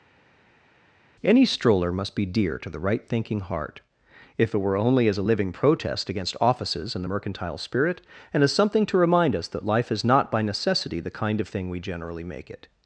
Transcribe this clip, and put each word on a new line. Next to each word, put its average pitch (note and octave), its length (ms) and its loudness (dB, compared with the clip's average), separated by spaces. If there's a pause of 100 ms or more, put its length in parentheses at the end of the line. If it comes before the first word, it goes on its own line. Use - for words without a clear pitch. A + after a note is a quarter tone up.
(1200)
Any B3 220 6
stroller F#2 460 4
must F#2+ 240 -4
be G#2 100 0
dear F2+ 340 0
to - 120 -12
the D#2 80 -10
right F#2+ 280 -2
thinking A2 340 -2
heart; E2+ 400 -8 (560)
if A2+ 180 2
it G#2+ 40 2
were G2 180 0
only A#2 320 4
as G2 100 0
a F#2+ 100 0
living G2+ 240 2
protest C3+ 600 0
against F#2 280 -6
offices G#2+ 560 -2
and F#2 80 -6
the F2+ 60 -6
mercantile F2+ 500 -6
spirit, D#3+ 440 -4 (320)
and D3+ 100 2
as C#3 100 2
something G#3+ 340 2
to - 100 -2
remind E3+ 400 4
us E2 100 -4
that - 180 -8
life A2 280 0
is G#2+ 100 -2
not B2+ 300 4
by A2 100 2
necessity G#2 560 -2
the E2+ 120 -8
kind G#2+ 300 -2
of F#2 80 -4
thing F#2 220 -6
we F2+ 120 -6
generally E2+ 440 -8
make E2+ 260 -12
it. - 180 -18 (180)